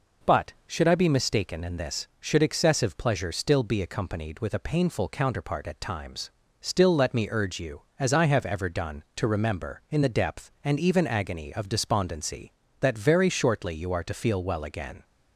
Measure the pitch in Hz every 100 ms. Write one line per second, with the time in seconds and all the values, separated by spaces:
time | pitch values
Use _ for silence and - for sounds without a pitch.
0 | _ _ - 131 - - _ - 165 175
1 | 175 135 - 113 92 82 87 85 76 -
2 | - _ - 156 156 - 165 151 110 -
3 | 123 95 87 - - 143 107 110 87 -
4 | 92 87 78 78 110 101 - 160 180 -
5 | 90 - 135 95 - 78 78 - - 82
6 | 67 65 - _ _ _ - - 185 165
7 | 127 123 104 110 98 - 82 71 _ _
8 | 135 147 160 139 92 98 92 90 80 73
9 | _ - 120 104 110 92 73 - _ 151
10 | 139 107 85 - - _ 143 147 180 180
11 | 147 113 95 85 73 107 98 107 - 107
12 | 87 80 - - - _ _ _ 135 113
13 | 104 170 185 - 131 107 92 78 90 90
14 | - - 117 98 90 82 76 - 67 87
15 | _ _ _